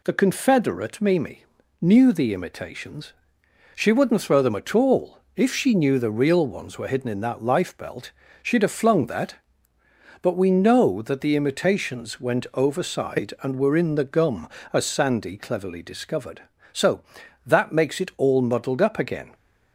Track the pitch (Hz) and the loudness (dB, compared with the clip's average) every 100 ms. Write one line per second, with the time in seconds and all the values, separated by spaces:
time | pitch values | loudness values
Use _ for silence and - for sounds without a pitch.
0 | - - 196 - - 262 165 85 107 - | -4 2 2 2 2 4 2 -4 -8 -2
1 | 208 185 95 - _ _ _ _ 170 226 | 0 0 -2 -10 _ _ _ _ 4 6
2 | 262 175 120 95 85 - 85 76 - 147 | 6 4 -2 -2 -8 -10 -12 -12 -14 -16
3 | - _ _ _ _ _ _ - 202 226 | -18 _ _ _ _ _ _ -2 2 4
4 | 262 214 - 143 127 101 - 208 262 202 | 4 2 4 4 4 -2 0 2 4 2
5 | - _ _ - 254 - 269 202 143 135 | -2 _ _ -2 -2 0 2 2 2 2
6 | 117 107 143 175 139 87 - - 113 131 | 0 0 2 2 0 -6 -14 -10 -4 -4
7 | 131 98 117 101 113 143 180 - 73 127 | -4 -4 -6 -4 0 0 0 -8 -14 -14
8 | - _ _ _ - 240 190 - 226 202 | -18 _ _ _ -4 0 0 2 2 2
9 | 95 87 180 - _ _ _ _ _ _ | 0 -4 -8 -10 _ _ _ _ _ _
10 | - - 180 180 190 185 202 247 165 95 | -20 -2 -2 2 2 4 6 6 4 0
11 | 113 139 147 147 143 139 180 202 - 127 | -6 -4 0 0 0 0 -2 0 -4 -10
12 | 113 - 123 123 - - 139 143 - - | -12 -8 -4 -4 -4 -2 0 0 -6 -6
13 | - - 101 - 135 131 139 156 170 151 | -4 -6 -8 -8 -8 0 0 2 0 -2
14 | 131 160 160 101 78 - - 139 - - | -2 0 0 -2 -10 -20 -4 -4 -2 -2
15 | 139 117 92 101 - 113 95 85 85 123 | 0 0 -4 -12 -8 -8 -6 -12 -14 -16
16 | - 156 104 80 - _ _ - 190 98 | -8 -8 -8 -18 -20 _ _ 0 0 0
17 | _ - - _ - 165 180 151 160 - | _ -20 -20 _ 0 2 2 -2 -2 -4
18 | 185 - 135 131 120 120 131 131 202 - | -10 -2 0 2 0 -2 -2 -2 -2 -2
19 | 127 80 65 _ _ _ _ | -6 -8 -12 _ _ _ _